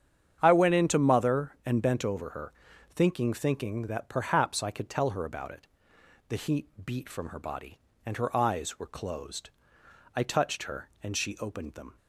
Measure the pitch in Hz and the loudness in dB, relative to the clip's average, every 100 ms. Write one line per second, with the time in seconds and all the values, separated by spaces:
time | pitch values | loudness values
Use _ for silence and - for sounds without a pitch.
0 | _ _ _ _ 165 175 180 175 170 156 | _ _ _ _ 8 8 6 6 4 4
1 | 139 123 123 135 143 - - 120 127 123 | 6 6 4 0 -2 -8 0 2 2 0
2 | 107 98 85 - 76 _ - - - - | -2 -4 -8 -10 -12 _ -20 -20 -16 2
3 | 180 175 120 110 143 139 113 110 113 110 | 2 2 -2 0 -2 -2 -4 -6 -4 -6
4 | - 131 117 165 120 - 104 - - - | -4 -4 2 2 2 -2 -6 -6 -6 -2
5 | 139 98 80 73 69 - _ _ _ _ | -2 -2 -6 -6 -10 -14 _ _ _ _
6 | _ _ _ - - 147 - - 95 123 | _ _ _ -6 -2 -2 -2 -16 -8 -8
7 | - - 85 82 76 69 67 - _ _ | -6 -8 -8 -8 -8 -8 -12 -20 _ _
8 | 113 113 120 120 120 90 73 - 87 - | -8 -4 0 2 2 2 -6 -10 -12 -8
9 | 95 78 67 - - _ _ _ - - | -8 -8 -10 -14 -16 _ _ _ -20 -20
10 | - - 123 156 - - - 69 - _ | -10 -4 0 0 0 -4 -8 -10 -12 _
11 | 104 101 - - 107 98 78 - 62 _ | -6 -4 -4 -6 -8 -8 -10 -12 -16 _